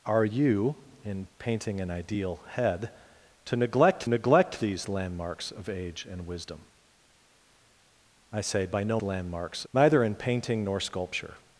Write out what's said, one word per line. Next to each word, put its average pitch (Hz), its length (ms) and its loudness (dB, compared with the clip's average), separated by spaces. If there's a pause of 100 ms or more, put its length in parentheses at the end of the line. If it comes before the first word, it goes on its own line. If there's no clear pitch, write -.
Are 110 200 4
you, 117 500 2 (300)
in 95 220 -6 (100)
painting 110 420 -4
an 92 120 -4
ideal 87 580 -4
head, 107 400 0 (560)
to - 100 -2
neglect 123 540 4
neglect 123 560 4
these 98 280 -2
landmarks 90 640 -6
of 98 180 -12
age 90 420 -8
and 90 160 -10
wisdom? 85 340 -10 (1700)
I 107 120 -2
say, 98 240 0
by 101 180 -2
no 110 180 0
landmarks, 90 680 -6
neither 143 320 6
in 104 120 0
painting 120 480 -2
nor 98 160 0
sculpture. - 560 -6 (240)